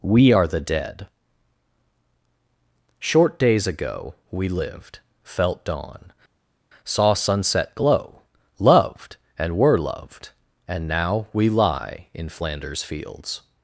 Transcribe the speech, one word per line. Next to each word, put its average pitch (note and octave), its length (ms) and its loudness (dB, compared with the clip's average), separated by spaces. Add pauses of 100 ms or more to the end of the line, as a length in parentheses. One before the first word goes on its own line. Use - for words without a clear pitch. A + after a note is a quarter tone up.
We A#2 300 6
are F#2+ 160 4
the D#2+ 140 -2
Dead. D#2 460 -6 (1900)
Short D#3+ 380 2
days A2 300 2
ago C2 480 -8 (160)
We F#2+ 160 -2
lived, F2 520 -6 (240)
felt - 420 -2
dawn, E2+ 480 -10 (720)
saw G#2 300 2
sunset G2 600 -2
glow, B2 460 -2 (380)
Loved, - 580 4 (220)
and E2+ 180 -4
were A#2+ 220 4
loved, - 520 -8 (380)
and E2+ 180 -6
now E2+ 460 -2
we G#2+ 160 2
lie E2 640 -2
In E2 160 -10
Flanders D2 540 -8
fields. - 580 -12 (240)